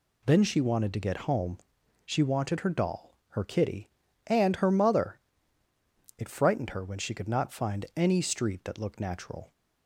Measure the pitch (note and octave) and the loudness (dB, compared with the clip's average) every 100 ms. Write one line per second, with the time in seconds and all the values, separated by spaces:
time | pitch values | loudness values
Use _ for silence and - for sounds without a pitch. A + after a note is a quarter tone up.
0 | _ _ - F3 G3+ D#3+ A#2+ A#2 G#2+ G#2 | _ _ 4 4 6 2 2 2 0 0
1 | G2+ F2+ - C3 F2+ F2+ _ _ _ _ | -2 -2 0 0 0 -6 _ _ _ _
2 | - - C#3 C3+ C3+ E3+ F#3+ D#3 F2 F2 | -6 0 0 0 -2 -2 -2 0 -2 -4
3 | - _ _ - G2 - E3 G2 - _ | -16 _ _ -6 -2 0 0 -2 -12 _
4 | _ _ - A#3 F#3+ F#3+ F#3+ F#3+ G#3+ F#3 | _ _ -2 2 2 2 2 4 4 4
5 | - - _ _ _ _ _ _ _ _ | 0 -8 _ _ _ _ _ _ _ _
6 | - - A2+ - D3 G#3+ A2 G2 F#2+ G2 | -20 -10 -10 2 2 2 -6 -8 -8 -8
7 | - A2 G2+ A#2+ C3 - A2+ G2+ G2 - | -8 -6 -2 -2 -2 -4 -4 -2 -6 0
8 | F3+ F#3 D#3 - A#2 F#2 - F#2+ G#2 - | 2 2 0 -2 -2 -2 -8 -6 -8 -4
9 | G2 F2 - - - _ _ _ | -6 -6 -8 -12 -14 _ _ _